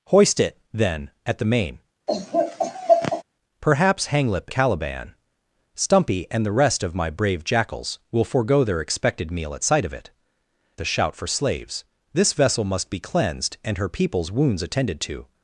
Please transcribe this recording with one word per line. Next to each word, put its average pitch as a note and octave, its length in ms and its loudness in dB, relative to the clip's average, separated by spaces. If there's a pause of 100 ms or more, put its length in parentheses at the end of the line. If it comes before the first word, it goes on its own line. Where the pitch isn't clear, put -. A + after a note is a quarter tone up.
"Hoist G3+ 320 6
it, F#2 180 0 (160)
then, E2+ 380 -2 (160)
at A#2 100 -2
the A2+ 80 -2
main! G#2+ 340 0 (1800)
Perhaps F3 480 2
Hanglip B2 440 0
Caliban, D#2 640 -2 (600)
Stumpy A#2 560 2
and A2+ 140 0
the G#2 60 0
rest C3 320 2
of F2 120 -4
my E2 140 0
brave F2+ 340 -2
jackals, - 560 -2 (120)
will A2+ 140 2
forego C3+ 380 2
their F#2 180 0
expected G2 500 -4
meal D#2 240 -4
at - 80 -8
sight D3 220 2
of D2 80 -6
it. - 180 -16 (680)
A D#2+ 40 -6
shout E2 300 -2
for F2+ 120 -8
slaves; E2+ 580 -4 (280)
this G3 200 2
vessel B2+ 320 2
must F#2+ 240 -2
be F#2+ 100 -6
cleansed F2 640 -2
and G#2+ 140 -4
her F#2+ 120 -2
people's F#2 420 -2
wounds A2 320 0
attended F2 380 -2
to." C#2 260 -10 (160)